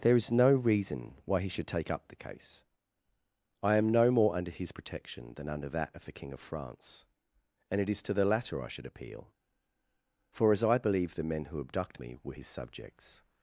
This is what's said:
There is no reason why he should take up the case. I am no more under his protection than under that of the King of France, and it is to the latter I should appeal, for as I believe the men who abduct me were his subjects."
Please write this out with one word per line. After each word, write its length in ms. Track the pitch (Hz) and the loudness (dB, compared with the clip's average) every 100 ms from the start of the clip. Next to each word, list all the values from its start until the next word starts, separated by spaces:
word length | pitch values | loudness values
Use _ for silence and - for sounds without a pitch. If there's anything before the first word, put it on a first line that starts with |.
There 140 | 120 | 6
is 160 | 123 - | 4 4
no 200 | 120 127 | 6 6
reason 640 | 135 120 107 95 69 58 65 | 6 4 2 2 -6 -8 -14
why 160 | - 95 | -2 0
he 80 | 95 | 0
should 180 | - 78 | -4 -2
take 240 | 85 78 | -2 -2
up 160 | 80 _ | -4 _
the 80 | |
case. 480 | - - - - - _ _ _ _ _ _ _ _ _ _ | -16 -14 -12 -14 -16 _ _ _ _ _ _ _ _ _ _
I 140 | 101 107 | 2 4
am 140 | 110 | 4
no 180 | 117 120 | 4 6
more 260 | 123 107 | 6 4
under 140 | 90 87 | 2 -6
his 220 | - 87 | -6 -8
protection 680 | - - - - - 60 | -8 -10 -10 -10 -14 -12
than 140 | 60 73 | -10 -6
under 200 | 76 71 | -6 -4
that 260 | 80 78 | -4 -4
of 100 | - | -8
the 80 | - | -16
King 200 | - 69 | -12 -12
of 60 | 65 | -12
France, 640 | - 80 64 - - - _ _ _ _ _ _ _ | -8 -8 -8 -12 -12 -12 _ _ _ _ _ _ _
and 100 | 101 | -2
it 80 | 98 | 0
is 120 | 101 | -2
to 100 | - | -2
the 120 | 101 | 0
latter 380 | 98 110 - 71 | 2 2 -2 -6
I 60 | 58 | -6
should 180 | - 60 | -10 -12
appeal, 460 | - 58 53 - _ _ _ _ _ _ _ _ _ _ | -12 -14 -14 -16 _ _ _ _ _ _ _ _ _ _
for 220 | - 110 | 2 4
as 100 | 101 | 6
I 160 | 110 120 | 4 4
believe 360 | 110 98 87 | 4 2 0
the 80 | - | -2
men 240 | 80 78 71 | -2 -2 -4
who 120 | 78 | -8
abduct 420 | 65 95 90 - | -4 -6 -6 -10
me 180 | 60 64 | -12 -10
were 120 | 71 | -10
his 160 | 71 - | -10 -8
subjects." 760 | - 62 55 53 _ - - _ _ | -8 -10 -12 -14 _ -16 -16 _ _